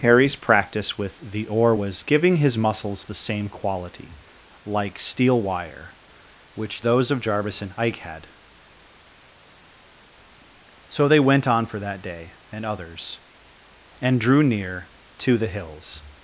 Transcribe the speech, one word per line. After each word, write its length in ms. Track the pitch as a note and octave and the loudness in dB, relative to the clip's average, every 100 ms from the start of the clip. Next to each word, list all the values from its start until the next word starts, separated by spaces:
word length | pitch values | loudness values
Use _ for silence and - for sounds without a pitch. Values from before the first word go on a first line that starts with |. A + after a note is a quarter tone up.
Harry's 340 | A#2+ A#2+ C#3 | 8 6 6
practice 600 | - - G#2+ G2 G#2+ - - | 0 4 2 4 -2 -2 -2
with 220 | G2 - | -6 -8
the 240 | A#2 G#2 A2 | -10 -8 -2
oar 280 | G#2+ A#2 | 2 4
was 300 | A2 G2+ F2+ | 4 0 -6
giving 340 | - D3 F3 F3 | 0 4 4 4
his 200 | C#3+ A2+ | 2 2
muscles 480 | A2 G#2+ G#2 G2 | 0 -2 -6 -8
the 100 | - | -8
same 340 | G#2 - G#2 G2+ | -4 -2 -2 -6
quality 680 | - G2+ F#2+ F2+ - - E2 - - - - | -6 -4 -4 -8 -14 -18 -20 -20 -20 -20 -16
like 360 | G#2 G#2 G2+ - | -4 -4 -4 -4
steel 420 | - - B2+ B2 | -6 2 4 4
wire 540 | G2 F2+ E2 C#2 D2 - - - - - - | 0 -4 -8 -14 -18 -20 -20 -20 -20 -20 -16
which 300 | - G#2+ - | -10 -8 -2
those 280 | A#2 B2 B2 | 2 2 2
of 100 | C3+ | -2
Jarvis 400 | A2+ G#2 G#2 - | 0 -2 -2 -6
and 100 | G2 G2+ | -10 -4
Ike 220 | A#2 - | -4 -4
had. 280 | F2 D#2+ - - - - - - - - - - - - - - - - - - - - - - - - - - - | -14 -14 -18 -20 -20 -20 -20 -20 -20 -20 -20 -20 -20 -20 -20 -20 -20 -20 -20 -20 -20 -20 -20 -20 -20 -20 -20 -20 -10
So 180 | - C#3+ | 0 4
they 140 | D3+ | 6
went 260 | C3+ C#3 C3 | 6 4 4
on 200 | A#2 A2+ | 0 0
for 120 | G#2 | -6
that 240 | G2+ F#2+ | -8 -8
day 300 | F#2+ E2+ E2+ - - | -10 -12 -14 -20 -16
and 120 | G#2+ | -10
others 540 | A2 G2 E2 E2 - - - - - - - - - - | -8 -8 -10 -12 -12 -14 -18 -20 -20 -20 -20 -20 -20 -4
and 200 | B2+ B2+ | 0 2
drew 220 | A2+ C#3+ | 4 4
near 460 | D3 G#2+ F#2+ F#2 - - - - | 4 0 -4 -10 -12 -20 -20 -4
to 200 | - A#2+ | 0 2
the 100 | G#2+ | 0
hills. 540 | G2 E2 D2+ - - - - | -6 -10 -14 -12 -12 -14 -20